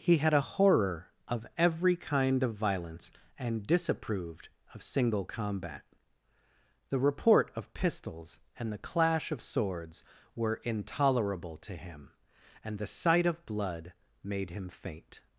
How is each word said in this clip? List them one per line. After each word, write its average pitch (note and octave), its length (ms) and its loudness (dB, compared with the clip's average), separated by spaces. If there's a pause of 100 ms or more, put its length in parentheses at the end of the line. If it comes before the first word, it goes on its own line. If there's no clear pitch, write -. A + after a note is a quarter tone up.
He E3+ 140 6
had D3+ 160 2
a C#3+ 240 2
horror G#2+ 520 4 (180)
of A#2+ 180 -2 (140)
every E3+ 360 4
kind C3+ 460 2
of A#2+ 140 0
violence F#2 560 -2 (260)
and A2+ 300 -2
disapproved G2+ 840 0 (240)
of G#2 80 -12
single G#2+ 440 2
combat. F#2+ 580 -4 (1040)
The C3+ 100 -2
report C#3 560 4
of - 200 -8
pistols - 680 -4 (180)
and A2+ 140 -4
the G#2 60 -8
clash E3 520 0
of C3+ 120 -4
swords F2+ 600 -4 (320)
were A2 300 -2
intolerable G#2 960 0
to - 180 -10
him, D2 360 -12 (520)
and G#2+ 140 -6
the G2+ 80 -4
sight E3+ 400 2
of E3 180 -2
blood F2 480 -6 (320)
made G2 280 -4
him F#2 180 -8
faint. - 500 -14 (180)